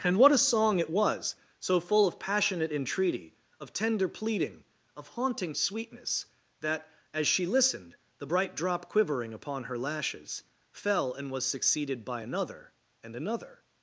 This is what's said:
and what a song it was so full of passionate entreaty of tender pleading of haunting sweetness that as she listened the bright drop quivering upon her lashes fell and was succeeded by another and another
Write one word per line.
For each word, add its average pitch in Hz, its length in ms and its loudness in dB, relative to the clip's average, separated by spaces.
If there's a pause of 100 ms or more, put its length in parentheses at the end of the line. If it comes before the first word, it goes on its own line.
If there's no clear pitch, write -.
and 180 140 4
what 269 140 10
a 285 60 6
song 220 420 4
it 165 120 0
was 160 460 0 (260)
so 180 200 2
full 208 260 4
of - 140 -4
passionate 190 500 0
entreaty 143 640 -2 (240)
of 147 140 -14
tender 208 340 0
pleading 185 560 -2 (320)
of 143 140 -16
haunting 233 440 -4
sweetness - 760 -4 (340)
that 156 260 -2 (260)
as 156 140 0
she - 180 0
listened 165 520 0 (220)
the 139 80 -8
bright 180 300 0
drop 175 360 -2
quivering 143 420 2
upon 131 320 -6
her 120 140 -4
lashes 131 680 -4 (260)
fell 165 440 0
and 139 180 -6
was 131 140 -2
succeeded 135 580 0
by 120 160 -4
another 117 540 -4 (320)
and 113 100 -12
another 180 460 -6 (220)